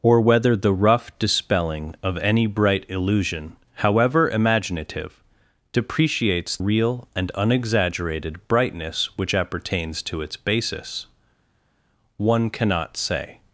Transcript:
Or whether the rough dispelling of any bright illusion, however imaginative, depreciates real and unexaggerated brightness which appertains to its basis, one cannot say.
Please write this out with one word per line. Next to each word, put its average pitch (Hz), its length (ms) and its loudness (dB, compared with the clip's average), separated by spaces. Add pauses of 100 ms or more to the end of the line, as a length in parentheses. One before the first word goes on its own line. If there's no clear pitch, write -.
Or 117 160 8
whether 117 360 6
the 101 180 2
rough 104 460 2
dispelling 80 800 -2
of 92 160 -4
any 110 300 2
bright 101 420 2
illusion, 92 640 -2 (200)
however 123 540 2
imaginative, 104 920 -2 (520)
depreciates 117 840 -2
real 113 580 0
and 92 200 -2
unexaggerated 90 1120 -2
brightness 82 680 -2
which 95 180 -2
appertains 92 680 -4
to 80 180 -8
its 76 160 -10
basis, - 720 -6 (1080)
one 113 340 0
cannot 95 460 -2
say. - 440 -6 (140)